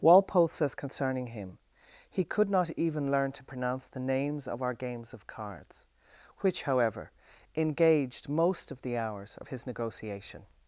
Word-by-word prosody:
Walpole 180 0 +8
says 150 -3 +1
concerning 130 -2 0
him: 100 -6 -10 0.5
"He 185 - 0
could 210 +4 +2
not 180 -4 +3
even 150 -4 -1
learn 140 -1 +2
to - - -6
pronounce 130 0 -3
the 130 - -10
names 135 +2 -1
of 120 +1 -5
our 125 0 0
games 120 -1 -7
of 105 - -14
cards, 105 -4 -11 0.5
which, 190 -2 +2
however, 125 -6 +1 0.4
engaged 155 -4 +3
most 165 +5 +2
of 130 - -10
the 120 -2 -3
hours 105 -3 -5
of - - -14
his 130 -1 -6
negotiation. 110 -4 -5
130 Hz, 155 wpm, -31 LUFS, 120-155 Hz, 0.5 s, Walpole